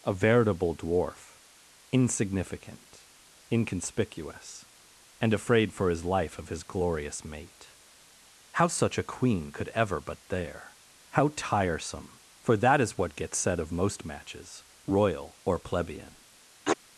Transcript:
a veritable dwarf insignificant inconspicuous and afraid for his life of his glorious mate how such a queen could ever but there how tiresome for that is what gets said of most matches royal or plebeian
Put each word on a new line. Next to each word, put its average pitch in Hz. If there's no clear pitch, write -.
a 110
veritable 98
dwarf -
insignificant -
inconspicuous -
and 113
afraid 110
for 92
his 82
life 87
of 85
his 82
glorious 82
mate 78
how 165
such 127
a 95
queen 90
could 85
ever 92
but -
there 87
how 147
tiresome 82
for 113
that 131
is 113
what 90
gets -
said 90
of 80
most 90
matches -
royal 95
or 87
plebeian 78